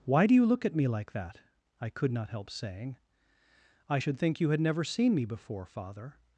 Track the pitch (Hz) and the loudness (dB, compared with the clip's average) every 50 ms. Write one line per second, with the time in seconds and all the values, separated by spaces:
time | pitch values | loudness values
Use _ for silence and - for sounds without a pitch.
0 | _ 127 131 151 190 214 254 254 240 220 247 247 - 202 160 156 139 127 113 107 | _ 2 4 4 6 8 8 6 8 6 2 2 0 -2 0 2 2 2 0 -2
1 | 104 - - 110 90 87 - - _ _ _ _ _ _ _ _ 120 110 _ - | -4 -6 -8 -8 -8 -8 -12 -16 _ _ _ _ _ _ _ _ -10 -8 _ -2
2 | 147 135 120 117 110 - 117 107 101 - - - - 104 90 95 117 135 127 _ | -2 -2 -2 -2 -4 -6 -8 -10 -10 -12 -12 -10 -10 -10 -10 -10 -10 -10 -12 _
3 | _ _ _ _ _ _ _ _ _ _ _ _ _ _ _ _ _ - 147 139 | _ _ _ _ _ _ _ _ _ _ _ _ _ _ _ _ _ -2 -2 -2
4 | - 151 139 - 175 165 151 - 170 147 156 156 160 160 156 165 160 - - - | 0 -2 -2 0 0 -2 0 0 0 0 2 2 2 0 0 -2 -4 -4 -2 0
5 | 240 254 220 151 120 101 113 107 - - 110 95 90 - _ 110 95 92 101 104 | 2 2 2 2 0 -2 -6 -10 -10 -10 -10 -10 -10 -10 _ -12 -12 -10 -12 -14
6 | 107 143 - _ _ _ _ | -16 -16 -18 _ _ _ _